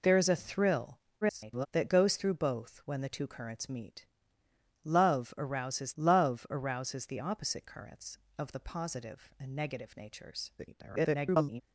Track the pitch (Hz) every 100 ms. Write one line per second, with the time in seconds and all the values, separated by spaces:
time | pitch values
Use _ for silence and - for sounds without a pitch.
0 | 185 185 185 170 - - 202 143 110 -
1 | _ _ 214 - 214 240 269 165 - 180
2 | 202 - 196 175 147 117 - - - 139
3 | 135 - 139 - 113 113 - 127 107 -
4 | _ _ _ _ _ _ _ _ 156 165
5 | 185 135 120 - 135 135 127 - 135 -
6 | 160 185 147 120 - 143 135 127 131 135
7 | - 127 151 214 - - - - - -
8 | - - _ - 147 131 - 170 165 127
9 | 113 - - _ 131 135 151 131 120 -
10 | 107 - - - - - - - - -
11 | 160 143 143 175 147 117 _